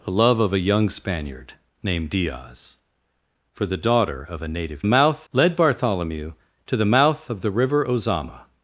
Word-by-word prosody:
The - - -6
love 115 +4 +4
of 105 -4 +2
a 100 - +1
young 100 +3 +2
Spaniard, 75 -11 -6 0.3
named 85 -5 -3
Diaz, 80 -9 -6 0.8
for 105 - -4
the 95 0 -3
daughter 115 - +1
of 85 -3 -10
a 80 - -7
native 80 +1 -6
mouth, 145 +7 +3
led 175 0 +4
Bartholomew 90 - 0 0.3
to - - -2
the 110 - +1
mouth 145 +6 +3
of 110 -6 -7
the 105 - -1
river 130 +7 +1
Ozama. 125 -4 -3
105 Hz, 165 wpm, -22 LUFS, 85-125 Hz, 0.8 s, love